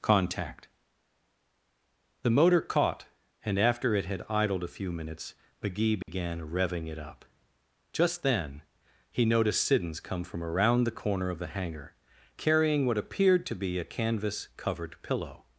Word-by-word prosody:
"Contact." 100 -4 +1 1.6
The 120 - +3
motor 170 +8 +7
caught, - - 0 0.4
and 100 -2 0
after 120 +2 +3
it 100 -4 +1
had 95 0 -5
idled 105 -4 +1
a 85 - -7
few 95 -3 -4
minutes 80 -1 -7 0.3
McGee 110 +2 0
began 85 -3 -5
revving 90 -1 -1
it 80 0 -7
up. 75 0 -12 0.7
Just 175 +1 +1
then 85 - 0 0.5
he 120 - +2
noticed 115 -1 +4
Siddons 85 - +1
come 90 -1 -5
from 85 -1 -8
around 100 +9 +3
the 120 -1 -3
corner 95 -3 -1
of 90 -2 -5
the 90 - -5
hangar, 80 -4 -7 0.4
carrying 155 -3 +3
what 120 -3 +1
appeared 185 - +3
to - - -3
be 90 -1 -3
a 85 - -3
canvas 110 -2 -2
covered - - -5
pillow. - - -5
100 Hz, 150 wpm, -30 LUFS, 85-120 Hz, 1.6 s, motor